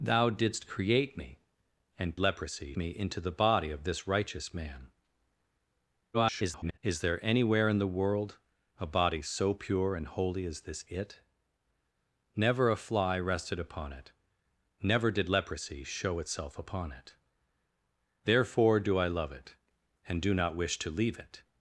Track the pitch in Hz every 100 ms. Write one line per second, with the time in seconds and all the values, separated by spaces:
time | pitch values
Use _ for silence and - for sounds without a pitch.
0 | 113 117 120 107 113 - - - 95 123
1 | 139 - 65 67 _ _ _ _ _ -
2 | 87 80 98 - 87 - 71 71 85 95
3 | 98 - 90 87 110 107 78 73 85 87
4 | - 98 104 - - 85 78 67 65 _
5 | _ _ _ _ _ _ _ _ _ _
6 | _ 113 113 - 95 - 85 - 107 80
7 | 87 87 110 120 117 110 107 104 98 90
8 | 98 104 104 - _ _ _ _ 82 90
9 | 87 80 - - 98 101 - 95 95 90
10 | 76 - 92 92 90 80 - 78 - 87
11 | 107 - _ _ _ _ _ _ _ _
12 | _ _ _ - 110 127 123 107 - 110
13 | 92 92 90 87 - 85 85 - 73 69
14 | - _ _ _ _ _ _ _ 101 117
15 | 113 101 90 95 90 82 - 71 67 -
16 | 98 85 78 - 73 - - 95 82 67
17 | - _ _ _ _ _ _ _ _ _
18 | _ _ - 120 113 - 113 107 101 92
19 | 87 85 76 67 - - _ _ _ _
20 | - 87 95 92 85 82 85 - 85 80
21 | 113 - - - _ _